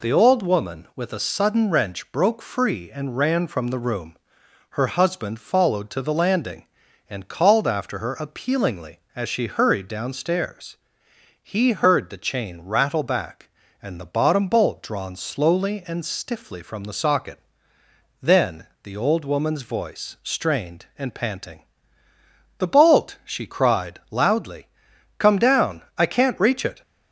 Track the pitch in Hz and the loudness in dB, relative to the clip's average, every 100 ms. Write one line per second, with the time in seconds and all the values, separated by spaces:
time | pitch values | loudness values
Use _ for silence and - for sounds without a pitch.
0 | 117 147 233 254 185 180 95 82 - - | 2 4 6 4 2 0 0 -10 -14 -10
1 | 120 104 - - 202 214 214 156 101 90 | -8 -6 -6 0 0 2 2 2 0 -6
2 | - 135 175 - - - 247 107 87 143 | -8 0 0 0 -8 -2 0 -2 -8 -8
3 | 139 123 147 170 175 - 120 127 120 104 | -6 0 0 0 0 -2 -2 -2 -2 -4
4 | 82 _ _ _ _ _ _ - 127 - | -6 _ _ _ _ _ _ -2 0 4
5 | 180 - 104 113 - 185 170 104 104 135 | 2 2 -8 -8 -2 2 2 0 -4 -6
6 | 131 156 180 185 101 - _ _ _ _ | -2 0 2 0 -2 -10 _ _ _ _
7 | _ 101 92 - 180 220 151 104 - 98 | _ -12 -12 2 6 6 2 -2 -4 -6
8 | 113 135 151 - - 262 190 92 78 78 | -6 -6 -10 -8 -4 0 0 -2 -12 -16
9 | _ 123 120 - 113 - 247 117 95 107 | _ -8 -6 -4 -4 0 2 0 -2 -6
10 | 123 131 - 175 139 - - - _ _ | -6 -8 -4 -4 -4 -10 -20 -20 _ _
11 | _ _ _ _ _ 202 247 190 185 170 | _ _ _ _ _ 0 0 4 4 4
12 | 87 95 - 131 107 85 87 110 139 160 | 0 -10 -6 -4 -6 -10 -2 0 2 0
13 | 135 123 82 - - _ _ _ 104 87 | -2 -4 -4 -14 -20 _ _ _ -12 -10
14 | 85 117 139 196 190 233 180 - - 104 | -4 2 2 2 2 2 2 0 -8 -6
15 | 95 92 - - 151 185 196 208 - 170 | -6 -8 -10 0 2 2 -2 -6 -6 -8
16 | 156 - - 233 - 90 82 107 104 - | -6 -10 -8 -8 -8 -12 -10 -8 -8 -2
17 | 151 143 - 71 _ _ _ _ _ _ | 0 0 -2 -16 _ _ _ _ _ _
18 | _ _ 135 185 101 82 - _ 101 98 | _ _ 4 4 4 -6 -18 _ -10 -4
19 | 127 165 143 143 156 156 123 110 82 - | 0 0 0 -2 0 -4 -4 -6 -6 -10
20 | - - - - 165 139 87 85 - - | -14 -12 -8 -4 0 0 -4 -14 -20 -8
21 | 131 - 117 95 92 80 _ _ _ _ | -8 -4 -6 -6 -12 -18 _ _ _ _
22 | _ _ _ _ _ _ 175 277 330 302 | _ _ _ _ _ _ 2 6 8 6
23 | - - - - 113 - 131 104 90 82 | 4 -18 -12 -10 -10 2 2 2 -2 -12
24 | _ 113 156 220 143 82 - _ _ _ | _ 0 2 0 -4 -14 -16 _ _ _
25 | _ _ 208 202 240 269 127 82 - - | _ _ 4 6 4 4 2 -2 -12 -2
26 | 170 - 262 - 226 262 - - _ _ | 0 2 2 4 2 2 -4 -6 _ _
27 | _ | _